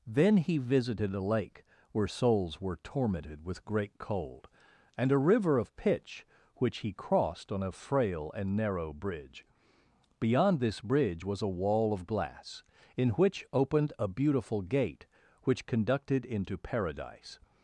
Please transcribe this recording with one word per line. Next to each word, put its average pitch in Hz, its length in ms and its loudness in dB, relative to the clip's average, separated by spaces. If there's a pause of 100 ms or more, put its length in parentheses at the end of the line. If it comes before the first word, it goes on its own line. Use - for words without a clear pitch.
Then 160 320 6
he 165 200 2
visited 120 560 0
a 98 80 -2
lake 101 420 -2 (280)
where 104 160 0
souls 101 520 0
were 92 180 -4
tormented 78 680 -4
with 90 200 -8
great 104 320 -4
cold; 78 500 -6 (500)
and 131 140 2
a 139 60 6
river 165 420 4
of - 160 -4
pitch, - 500 -2 (300)
which 120 240 0
he 104 140 -4
crossed 113 580 -2
on 98 100 -2
a 95 100 -2
frail 90 600 -2
and 98 240 -4
narrow 95 380 0
bridge. 76 520 -8 (760)
Beyond 147 400 4
this 120 220 0
bridge 101 440 0
was 98 180 -2
a 107 60 0
wall 104 440 2
of 90 140 -4
glass, - 560 -4 (340)
in 123 140 4
which 185 420 0
opened 143 460 2
a 104 100 -2
beautiful 123 540 0
gate, 95 440 -2 (380)
which 131 220 0
conducted 123 600 0
into 107 320 -4
Paradise. 76 840 -6 (240)